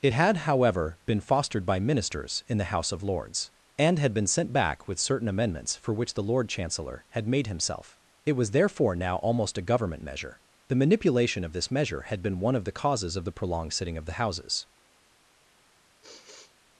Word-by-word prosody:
It 140 -3 +5
had, 215 - +5
however, 125 - +2
been 110 -3 +1
fostered 125 -6 +1
by 95 -2 +2
Ministers 95 - -1
in 120 - -1
the 100 -4 -1
House - - +1
of - - -6
Lords, - - -3 0.3
and 165 +4 +5
had 135 -7 +2
been 110 -3 0
sent - - +2
back - - +1
with - - -6
certain 130 -4 +1
amendments 100 - -1
for 110 - -3
which 120 +2 -2
the 105 - -3
Lord 120 +1 +1
Chancellor - - -5
had 115 -1 -4
made 135 -1 +2
himself. 85 -6 -4 0.2
It 150 - +3
was 120 -7 0
therefore 200 - +3
now 90 +1 -1
almost 115 -3 0
a - - -3
Government 90 - 0
measure. - - -9 0.3
The 130 - +2
manipulation 135 - +4
of 85 - -7
this 90 +6 -3
measure 140 -2 0
had 105 -4 -6
been 95 -3 -2
one 120 +6 +2
of 115 - -2
the - - -5
causes 105 - -1
of 90 - -6
the - - -4
prolonged 85 -7 -4
sitting 85 -3 -2
of 80 - -11
the - - -7
Houses. - - -2
110 Hz, 195 wpm, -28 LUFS, 95-135 Hz, 0.3 s, It